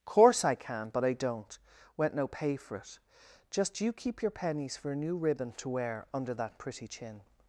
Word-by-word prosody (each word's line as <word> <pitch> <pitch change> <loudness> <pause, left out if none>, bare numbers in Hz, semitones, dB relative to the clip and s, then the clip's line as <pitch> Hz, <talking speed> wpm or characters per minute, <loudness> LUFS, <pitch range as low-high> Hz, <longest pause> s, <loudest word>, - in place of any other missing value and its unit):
"'Course 240 +3 +9
I 135 - +4
can, 110 -2 -7
but 125 +3 -1
I 130 0 +4
don't 120 -5 -4 0.4
went 155 0 +2
no 140 -2 +1
pay 145 +1 -2
for 135 - -9
it. - - -15 0.5
Just 195 0 0
you 230 +2 +1
keep 240 0 -5
your 215 -2 +1
pennies 150 -8 -3
for 145 - -5
a - - -3
new 160 +5 -2
ribbon 145 -7 0
to 130 - -7
wear 120 -4 -3
under 130 -2 -3
that 115 -3 -6
pretty 130 -3 -9
chin. 110 -2 -12
135 Hz, 210 wpm, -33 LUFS, 120-165 Hz, 0.5 s, Course